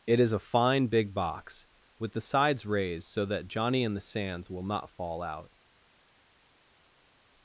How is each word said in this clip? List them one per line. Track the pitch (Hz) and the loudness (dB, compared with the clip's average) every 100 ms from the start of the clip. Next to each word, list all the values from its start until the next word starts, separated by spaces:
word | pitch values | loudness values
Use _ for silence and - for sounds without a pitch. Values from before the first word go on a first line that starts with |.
| - | 4
It | 117 | 4
is | 120 | 6
a | 107 | 2
fine | - 120 123 139 127 | 2 4 4 4 4
big | 113 104 | 2 2
box, | 98 85 78 - - - _ _ _ | -2 -2 -4 -12 -18 -20 _ _ _
with | 110 | -6
the | 117 | -6
sides | - 139 143 131 | 0 2 2 0
raised | 104 104 95 82 - | 0 0 0 -4 -4
so | - | -2
that | 101 98 90 | 0 -2 -2
Johnny | 110 117 131 | -2 0 2
and | 117 | 0
the | 101 | -2
sands | - 110 98 87 90 | -4 -6 -4 -6 -8
will | 92 | -6
not | 92 104 - | -4 -4 -6
fall | - 87 82 | -10 -8 -6
out. | 85 78 87 _ _ _ _ _ _ _ _ _ _ _ _ _ _ _ _ _ _ _ | -6 -8 -14 _ _ _ _ _ _ _ _ _ _ _ _ _ _ _ _ _ _ _